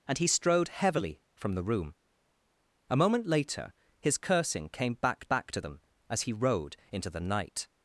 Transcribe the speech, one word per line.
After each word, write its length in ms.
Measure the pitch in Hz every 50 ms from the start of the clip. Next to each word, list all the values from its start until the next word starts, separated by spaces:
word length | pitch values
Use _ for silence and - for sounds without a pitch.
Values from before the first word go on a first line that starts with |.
| _
And 100 | - 135
he 100 | 131 170
strode 420 | 160 - - - 175 170 175 170 -
heavily 520 | - - 190 190 160 143 101 82 76 - _ _ _
from 180 | _ - 104 95
the 100 | 92 87
room; 300 | 101 117 104 82 73 - _ _ _ _ _ _ _ _ _ _ _ _ _ _ _ _ _ _ _
a 60 | 127
moment 320 | 135 170 208 233 240 226
later 440 | 180 160 151 139 - - - - - - _ _ _ _ _
his 180 | - 147 131
cursing 500 | - - - 190 170 160 - - 85 76 76
came 260 | - - 120 120 117
back 300 | - - 127 - _ -
back 300 | _ 131 127 - -
to 100 | - 101
them 220 | 80 76 71 71 _ _ _ _ _ _
as 140 | 113 107 -
he 100 | 120 113
rode 420 | 107 123 131 120 90 76 69 - _ _ _
into 200 | - 98 - 92
the 80 | 82 82
night. 480 | 87 92 101 104 85 - _ - - _ _ _